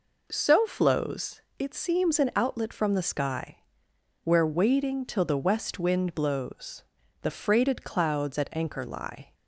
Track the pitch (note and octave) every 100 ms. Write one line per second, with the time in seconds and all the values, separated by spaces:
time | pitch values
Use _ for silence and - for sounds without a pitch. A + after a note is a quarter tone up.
0 | _ _ _ - - D#4+ A4+ - D3+ C3
1 | - - - - _ _ C#4 - - E4+
2 | F4+ D#4 C4 F#3+ B3 - A3 - G#3 G3
3 | - - C#3 B2+ C3+ - _ _ _ _
4 | _ _ - E3+ D#3+ D3+ G#3+ C4+ C4+ C4+
5 | B3+ - E3 C#3+ E3 A3 - - F3 F3+
6 | F#3 - D3 C#3 B2+ - - - _ _
7 | _ _ D#3 - - A3 B3+ B3+ - -
8 | D#3+ D3 C#3+ - C#3+ D#3+ E3 - - -
9 | - - - _